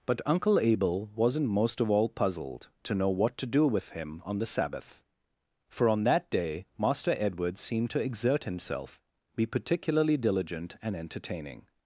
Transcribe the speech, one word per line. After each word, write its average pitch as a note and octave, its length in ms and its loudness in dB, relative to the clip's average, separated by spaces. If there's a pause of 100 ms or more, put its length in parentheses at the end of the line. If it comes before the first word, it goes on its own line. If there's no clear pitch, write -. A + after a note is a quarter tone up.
But B2 200 0
Uncle F3+ 340 2
Abel G2+ 560 2
wasn't B2+ 320 2
most G#2+ 320 2
of A2 100 2
all G#2+ 200 4
puzzled D#2+ 600 -4 (140)
to G#2+ 120 -2
know G2 140 2
what G2 280 0
to - 80 -4
do C#3 220 2
with G#2+ 220 0
him D#2+ 360 -8
on G2+ 140 -2
the A2 60 0
Sabbath, - 580 -4 (680)
for - 180 2
on G#2+ 160 4
that C#3+ 260 2
day F2 360 -2 (120)
Master C3 400 0
Edward F2+ 400 -2
seemed A#2 340 -2
to C#3+ 80 -2
exert A#2+ 440 0
himself D2+ 580 -6 (340)
be A2+ 100 2
particularly D#3 720 0
diligent F2+ 640 -2
and G#2+ 140 -4
entertaining. D#2+ 720 -8 (180)